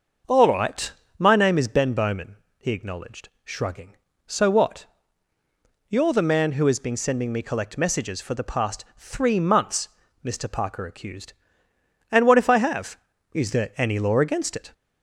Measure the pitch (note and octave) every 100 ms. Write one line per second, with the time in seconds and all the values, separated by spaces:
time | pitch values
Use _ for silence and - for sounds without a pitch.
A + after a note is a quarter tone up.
0 | _ _ - C4 A3+ F#2+ A2+ - - -
1 | _ _ F#3 G#3+ G3 E3+ A#2+ C#3+ C3+ A2+
2 | G#2+ G2 F2+ G2+ _ _ - G#2 G2+ F2+
3 | - - - _ - - G2+ F2+ F#2 _
4 | _ _ _ - G3+ G#3+ F#3 - - _
5 | _ _ _ _ _ _ _ _ _ G#3+
6 | E4 A#3 E3 D#3+ D#3 C3+ D3 B2+ B2 A#2+
7 | - B2+ B2 A#2 - A#2 G2+ - E3+ D#3
8 | G#2 F#2 - B2 A#2 C3 G#2+ - - _
9 | - - B3+ G#3 E3+ G#3 - - - _
10 | _ _ B2+ - B2+ - G2 - F2 -
11 | G#2 F#2+ - _ _ _ _ _ _ _
12 | _ A3+ A#3+ B3 A#3 A#3+ C4+ G#2+ F#2+ -
13 | _ _ _ D#3+ G#2+ B2 G#2 - A#2+ G#2
14 | G#2 A2+ D3+ E4+ - - - _ _ _